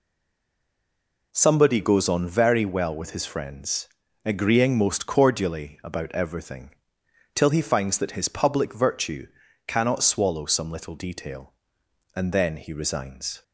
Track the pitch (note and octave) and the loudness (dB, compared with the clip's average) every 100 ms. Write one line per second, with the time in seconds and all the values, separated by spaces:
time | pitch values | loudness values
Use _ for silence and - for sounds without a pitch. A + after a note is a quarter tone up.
0 | _ _ _ _ _ _ _ _ _ _ | _ _ _ _ _ _ _ _ _ _
1 | _ _ _ - D#3+ D3+ D3 A#2 F#2+ G2+ | _ _ _ 2 4 6 6 4 4 4
2 | F#2 F2 F2 F#2 A#2 A#2 G#2 F#2 E2+ D#2 | 4 0 0 2 4 4 0 0 -2 -4
3 | E2 F2+ - D#2+ C#2 C#2+ C#2 - - _ | -8 -8 -8 -8 -10 -10 -8 -8 -10 _
4 | _ _ G#2+ G2 G#2 A#2 C3 B2 G2+ - | _ _ -6 0 4 4 4 2 0 0
5 | - - C3+ G#2+ F#2 D#2+ D2+ - D#2+ E2+ | 0 4 4 4 -4 -4 -10 -14 -10 -8
6 | D#2+ F2+ E2+ E2 - C2 C2+ _ _ _ | -6 -4 -4 -6 -10 -14 -14 _ _ _
7 | _ _ _ - C#3+ D#3+ - A2+ G2 - | _ _ _ 2 4 4 2 0 0 -2
8 | F2+ - F2+ - C#3+ C#3 A#2+ A2 B2 - | -4 -4 -6 0 0 0 -2 0 -2 0
9 | - C#2+ B1 _ _ _ - A#2 A#2 - | -8 -8 -12 _ _ _ -4 0 0 2
10 | - - G2 D#2+ D2 - D#2+ D#2+ - D#2+ | 0 2 0 0 -4 -4 -4 -8 -10 -10
11 | F2+ F2 D2 C2+ C2+ _ _ _ _ _ | -8 -8 -10 -12 -14 _ _ _ _ _
12 | _ - F#2 G2 F2 D#2 - D2+ D2+ D2 | _ -4 0 2 0 -2 -10 -6 -4 -6
13 | C2+ C2 - - _ | -8 -12 -12 -12 _